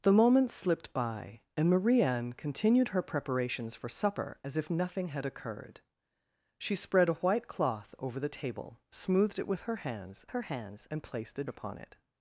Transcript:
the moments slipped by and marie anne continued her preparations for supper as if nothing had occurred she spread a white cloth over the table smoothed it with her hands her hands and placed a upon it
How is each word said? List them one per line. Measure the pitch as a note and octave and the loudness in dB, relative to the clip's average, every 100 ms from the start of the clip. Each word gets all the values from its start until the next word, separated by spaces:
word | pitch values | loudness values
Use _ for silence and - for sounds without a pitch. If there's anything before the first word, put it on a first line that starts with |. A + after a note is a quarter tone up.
the | G3 | 6
moments | G3+ A#3 C4 C4 | 8 8 6 4
slipped | - F#3 E3 - | -2 0 0 -2
by | C#3 A#2 A2 G2+ A2 _ | -4 -2 -4 -10 -14 _
and | - E3 | 0 4
marie | F#3 G#3 B3+ | 4 4 4
anne | D3 B2 A#2+ | 4 2 -2
continued | A#2+ D3+ C#3 G#3+ B3 B3 | -6 -6 0 4 4 4
her | F#3+ | 0
preparations | - D3 - B2+ B2 - A2+ | -2 -4 0 -2 0 -4 -8
for | - A#2 | -8 -8
supper | - G#3 - - - | -2 -2 0 -6 -6
as | - D3+ | -4 -4
if | D3+ | -2
nothing | E3 F3+ - F3+ | -2 0 -2 -4
had | C#3+ C3+ | -4 -6
occurred | - A#2+ G#2 - - _ _ _ _ _ _ _ _ | -6 -8 -8 -12 -18 _ _ _ _ _ _ _ _
she | - | -4
spread | G3 - F#3 E3+ | -4 2 4 4
a | |
white | D#3 F3+ A3+ - | 2 0 0 -2
cloth | - C#3+ A2 - - | -2 0 0 -10 -8
over | C3 B2 | -6 -4
the | D3 | -6
table | - C3 - - A#2 _ | -4 -6 -6 -10 -14 _
smoothed | - - F#3 G#3 G3+ | -8 0 2 2 0
it | - | -4
with | F#3+ | -4
her | - A3 | -4 -6
hands | C3+ A2 F#2+ G2 - | -6 -6 -10 -14 -8
her | B3 | -8
hands | A3 C3+ G#2 G#2 - | -4 -8 -8 -14 -8
and | D#3 | -10
placed | - A#2+ A2+ - | -6 -8 -6 -8
a | C#3 | -8
upon | - G2+ - | -8 -10 -10
it | - - _ _ | -14 -20 _ _